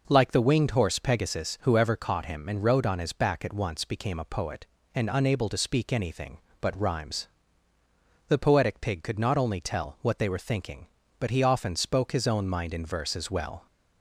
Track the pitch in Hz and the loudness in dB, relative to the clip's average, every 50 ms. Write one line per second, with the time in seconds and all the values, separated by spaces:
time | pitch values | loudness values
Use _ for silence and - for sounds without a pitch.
0 | _ - 147 135 127 - - 135 113 127 151 156 151 - - 135 110 92 - - | _ 6 6 6 6 6 4 4 4 6 4 4 4 2 4 2 2 2 2 0
1 | - - 123 110 95 - - 85 78 - - - - 131 117 110 117 110 110 - | 0 0 0 0 0 -4 -4 -6 -6 -8 -10 -2 2 4 4 6 4 4 0 -2
2 | - - 98 85 80 - 80 76 73 92 104 101 101 113 127 135 - 107 95 87 | -2 -2 -2 -2 -2 -6 -8 -8 -6 -6 -4 0 2 2 2 2 2 0 -2 -2
3 | 85 80 - _ 131 101 87 - - - 101 101 98 87 80 - - _ 107 - | -4 -6 -2 _ 0 0 0 -2 -6 -6 -4 -2 -2 -2 -2 -6 -6 _ -8 -6
4 | - 104 90 80 80 _ - - 90 76 71 - - _ _ _ _ _ _ 131 | -4 -6 -6 -6 -6 _ -6 -4 -4 -6 -8 -12 -16 _ _ _ _ _ _ -2
5 | 117 101 104 139 135 135 135 127 117 98 - - - - - 120 110 - 131 120 | -2 0 0 2 2 2 2 2 0 -2 -2 -4 -4 0 -2 -2 0 0 -2 -2
6 | 95 82 - - 73 - - - _ _ _ _ - 98 87 95 104 95 85 80 | -2 -4 -6 -10 -12 -12 -12 -18 _ _ _ _ -4 -4 -2 0 -2 0 0 -2
7 | 76 76 - - - _ _ _ _ _ _ _ _ _ _ _ _ _ _ _ | -6 -8 -10 -10 -10 _ _ _ _ _ _ _ _ _ _ _ _ _ _ _
8 | _ _ _ _ _ _ 151 135 - 151 143 143 127 110 - _ - 123 101 82 | _ _ _ _ _ _ 0 2 4 6 6 6 4 2 -2 _ -4 -4 -4 -4
9 | - - 110 98 113 120 147 147 131 117 101 87 - - - 95 76 71 - _ | -4 -6 -4 0 0 2 2 2 2 0 -2 -4 -4 -4 -4 -4 -4 -6 -10 _
10 | - 120 107 _ 113 101 92 87 - - 120 98 - - 73 67 80 _ _ _ | -2 -2 0 _ 0 -2 -2 -4 -4 -4 -4 -4 -4 -8 -14 -14 -16 _ _ _
11 | _ _ _ _ 135 117 117 131 131 127 131 - - 107 87 - - - - 131 | _ _ _ _ -4 -2 0 2 4 4 2 2 0 -4 -4 -4 -2 0 0 0
12 | 127 - - 135 - 127 110 104 98 95 92 87 85 80 82 85 82 80 92 82 | 0 0 -2 0 0 2 0 2 0 0 -2 -2 -2 -4 -6 -6 -6 -4 -6 -6
13 | 73 - - 90 80 - 95 87 73 65 - - - _ _ _ _ _ _ _ | -4 -4 -6 -6 -6 -4 -4 -4 -4 -4 -10 -14 -18 _ _ _ _ _ _ _